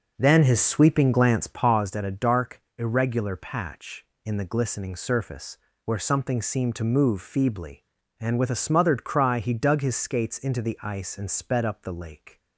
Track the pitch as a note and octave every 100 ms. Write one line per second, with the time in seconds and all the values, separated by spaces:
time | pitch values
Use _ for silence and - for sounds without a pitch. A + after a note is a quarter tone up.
0 | _ - C3 D#3+ C3+ A#2 - - D#3 D#3
1 | C3+ A#2+ B2 A2+ - - B2 A2 G2+ G#2
2 | G2 G2 A#2+ B2 A#2+ - _ - A#2 A#2+
3 | C3 A#2 G#2 F#2 - B2 F2 C#2 - -
4 | _ _ G#2+ G#2 F#2 A#2 A#2 - F#2+ F2+
5 | - A#2+ - C2+ - - _ _ - G#2+
6 | - C#3 C3+ B2 - C3+ B2 A2+ A2+ B2+
7 | C#3 F#2+ - C#3 C3+ G2 D#2 C#2+ _ _
8 | _ _ A2+ A#2+ B2+ B2 - D#3+ E3+ C3+
9 | - D3 C3 A#2+ G2+ A#2 C#3+ D3+ C3+ A#2
10 | - B2 A2+ - C3+ B2+ A2 - G#2+ G2+
11 | F#2+ - G2+ - - B2 A2+ G2+ - F2
12 | E2 D2+ - _ _